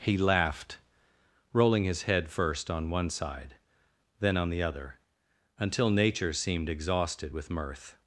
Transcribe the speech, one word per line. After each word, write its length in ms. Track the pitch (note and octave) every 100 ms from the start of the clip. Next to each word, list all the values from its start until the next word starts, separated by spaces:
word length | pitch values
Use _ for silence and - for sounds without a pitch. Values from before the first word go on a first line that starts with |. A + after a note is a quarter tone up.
He 140 | - G2
laughed, 600 | F#2+ F#2 E2 - - - _ _ _ _ _ _ _
rolling 300 | A#2 A#2 A2
his 200 | F#2+ F2
head 240 | - F#2 D#2+
first 440 | - E2 D2 -
on 180 | E2 D#2+
one 220 | F2 F2
side, 420 | - D2+ C2+ C2+ - _ _ _ _ _ _
then 160 | G2+
on 140 | F#2 F2
the 140 | E2+
other, 320 | E2+ C#2 C#2 - _ _ _ _ _ _
until 320 | G2+ - A#2
nature 420 | G2+ G#2+ G#2+ F2+
seemed 360 | D2+ - F2 D#2+
exhausted 640 | D#2 D#2 F2+ E2+ - D2+
with 180 | D#2 -
mirth. 460 | E2 C#2+ C#2+ - -